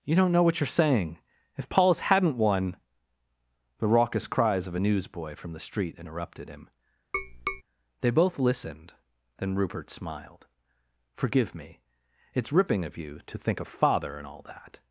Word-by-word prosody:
"You 155 - +1
don't 185 0 +5
know 175 0 +6
what 170 0 +4
you're 145 - +1
saying. 115 - +2 0.4
If - - -8
Paulus 185 -2 +5
hadn't 190 -7 +4
won!" 95 -5 +1 1.0
The - - -2
raucous 120 +2 +3
cries 100 -5 +1
of 90 - -8
a 90 - -2
newsboy 90 -6 -1
from 85 +1 -11
the 80 - -12
street 90 -6 -4
interrupted 85 0 -10
him. - - -16 1.3
They 120 - +2
both 175 +5 +3
listened, 90 - -1 0.4
then 95 0 -3
Rupert 100 -3 -3
smiled. - - -10 0.7
"Forgive - - 0
me, - - -15 0.6
it's 125 +2 -2
ripping 160 - +3
of 75 - -9
you 75 -3 -10
to - - -9
think - - -2
of - - -6
father 70 +1 +1
and 75 - -11
all 70 - -14
that. - - -18
100 Hz, 160 wpm, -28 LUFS, -, 1.3 s, know